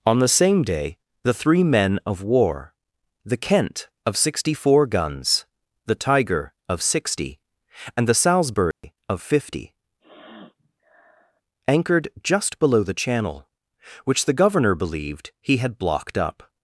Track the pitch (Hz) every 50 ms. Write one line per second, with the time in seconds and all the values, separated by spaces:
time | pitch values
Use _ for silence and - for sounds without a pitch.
0 | _ 113 113 123 127 120 - - 180 190 202 190 139 - 87 76 73 71 - _
1 | _ _ _ _ _ 127 120 - - 151 165 180 185 165 131 107 98 95 98 98
2 | _ - 101 87 98 104 123 131 113 85 71 69 67 - _ _ _ _ _ _
3 | _ _ _ _ _ - 123 - - - 196 196 113 - - - - _ _ _
4 | _ 113 101 - - 156 143 - - 160 151 - - 139 139 147 147 120 101 92
5 | 82 76 71 67 65 - - - - _ _ _ _ _ _ _ _ 110 110 -
6 | - 135 139 139 123 95 92 76 71 71 _ _ _ - 90 82 - - - -
7 | _ - - - 73 67 69 _ _ _ _ _ _ _ _ - - - _ -
8 | 120 113 113 - - 180 180 185 165 131 104 104 92 82 - _ - - _ _
9 | _ - 101 85 - - 147 143 - - - 69 - - _ _ _ _ _ _
10 | _ _ - - - - 226 220 190 - _ _ _ _ _ _ _ _ _ _
11 | _ _ _ _ _ _ _ _ _ _ _ _ _ - 139 160 170 - 175 170
12 | 147 - _ - - - 180 202 - - - _ 160 143 123 110 101 92 90 -
13 | - 127 123 117 110 87 73 69 - _ _ _ _ _ _ _ _ - - -
14 | _ - 131 - - - 135 135 185 208 202 175 123 104 92 76 92 82 78 78
15 | 73 73 73 71 - - _ _ _ - 139 120 127 123 107 _ 92 85 78 71
16 | - - - 104 82 78 - _ - _ _ _